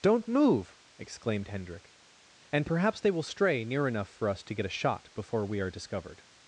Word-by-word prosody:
"Don't 220 +4 +5
move," 240 - +4 0.2
exclaimed 105 -3 -4
Hendrik, 95 -4 -11 0.6
"and 145 0 +3
perhaps 175 +6 +2
they 205 - +5
will 165 -4 -2
stray 150 - +2
near 135 +4 +1
enough 105 -6 -2
for 110 - -2
us 95 -3 -3
to - - -8
get - - -2
a - - -4
shot - - -1
before 110 -3 -3
we 100 0 -3
are 95 -1 -2
discovered." - - -9
125 Hz, 195 wpm, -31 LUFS, -, 0.6 s, Don't